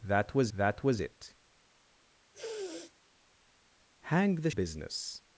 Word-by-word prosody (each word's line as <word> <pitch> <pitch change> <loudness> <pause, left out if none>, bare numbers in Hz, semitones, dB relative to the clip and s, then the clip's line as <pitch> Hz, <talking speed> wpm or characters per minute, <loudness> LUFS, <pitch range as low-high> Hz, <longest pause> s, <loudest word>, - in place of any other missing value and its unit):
That 100 0 +2
was 135 -5 +4
that 100 +2 +1
was 135 -3 +3
it. - - -8 2.7
Hang 185 +4 +4
the 160 -1 +1
business! 85 - -4
110 Hz, 90 wpm, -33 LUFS, 100-155 Hz, 2.7 s, was